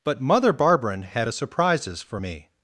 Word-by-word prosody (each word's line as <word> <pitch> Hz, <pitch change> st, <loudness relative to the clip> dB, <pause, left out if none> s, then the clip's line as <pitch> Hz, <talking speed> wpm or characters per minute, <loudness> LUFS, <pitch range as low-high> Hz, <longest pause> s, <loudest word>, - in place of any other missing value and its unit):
But 150 Hz, -2 st, -2 dB
Mother 220 Hz, -, +4 dB
Barberin 145 Hz, -, +2 dB
had 115 Hz, +5 st, -3 dB
a 115 Hz, -, -4 dB
surprises 140 Hz, -, -1 dB
for 105 Hz, -, -10 dB
me. 85 Hz, -6 st, -10 dB
120 Hz, 180 wpm, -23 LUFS, -, -, Mother